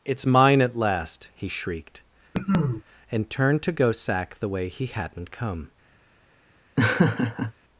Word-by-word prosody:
"It's 135 0 -3
mine 135 +1 +8
at 125 -1 +1
last!" 105 -5 -2
he - - -8
shrieked, 85 -4 -7 1.1
and 110 -2 -2
turned 140 +4 +2
to 185 - 0
go 135 -8 +3
sack 105 -5 -2
the 110 - -3
way 95 -2 -4
he 130 +8 -6
hadn't 90 -5 -8
come. 95 - -8
115 Hz, 125 wpm, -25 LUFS, 95-130 Hz, 1.1 s, mine